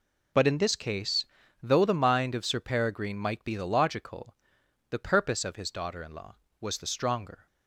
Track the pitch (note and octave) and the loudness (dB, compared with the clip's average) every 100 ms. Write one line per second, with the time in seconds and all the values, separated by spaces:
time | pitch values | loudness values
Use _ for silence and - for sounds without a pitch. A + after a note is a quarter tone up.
0 | _ _ _ C3+ C3+ D3 G#3 - - G2+ | _ _ _ 4 4 4 0 0 -4 -4
1 | G#2 - - _ _ _ A#2 C#3+ G#3 F3 | -2 -4 -4 _ _ _ 4 6 6 4
2 | B2+ B2+ B2+ B2 - B2 - B2 A#2 G#2 | 4 4 0 -2 -2 -4 0 0 0 -2
3 | G#2 G2+ G#2 A2+ - G#2+ F2+ A#2 D#3+ - | -6 -2 -2 -2 -4 -4 0 2 2 0
4 | - - - _ _ _ _ _ _ A#2+ | -10 -14 -14 _ _ _ _ _ _ -8
5 | - G3 E3+ A2+ F#2+ F2 F2+ - F2 F2 | 2 2 2 -4 -4 -6 -8 -6 -6 -8
6 | D#2+ D#2 G1+ - _ _ G#2+ - - - | -12 -12 -16 -20 _ _ -6 -6 -6 -4
7 | B2+ A#2+ F#2+ - _ _ | -2 -2 -6 -16 _ _